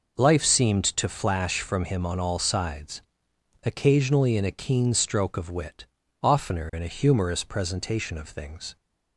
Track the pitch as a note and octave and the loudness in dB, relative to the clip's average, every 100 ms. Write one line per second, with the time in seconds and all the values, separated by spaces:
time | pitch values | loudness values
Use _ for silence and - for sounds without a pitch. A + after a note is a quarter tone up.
0 | _ - C3+ D#3 - - A#2+ G2+ - - | _ 2 6 6 4 4 4 4 2 -2
1 | G2 - G#2+ F#2+ F2+ - - G2 F#2+ F#2 | -6 -2 -2 0 -2 -4 -2 -2 -2 -2
2 | F2 F2+ F2+ F2 - G#2 E2+ D2 D2+ - | -2 -2 -2 -2 -2 -2 -2 -6 -12 -16
3 | _ _ _ _ _ _ A#2+ - C#3 C#3+ | _ _ _ _ _ _ -6 2 4 4
4 | C3 C#3+ C3 A2 G2 - - B2+ B2 A#2 | 4 2 4 2 0 -4 -2 2 2 2
5 | - G#2+ F#2+ - F2 F2 D#2 - - _ | 0 0 0 -4 -6 -8 -8 -14 -20 _
6 | _ _ B2 - - F2 D#2+ E2 E2+ - | _ _ 2 2 0 -6 -6 -8 -8 0
7 | C#3 B2+ F2 E2+ - G#2 F2 F#2 - A2+ | 2 4 2 -4 -6 -6 -4 -6 -4 -6
8 | - E2 D2+ - D2 D#2 - - _ _ | -6 -10 -12 -12 -12 -14 -16 -16 _ _
9 | _ | _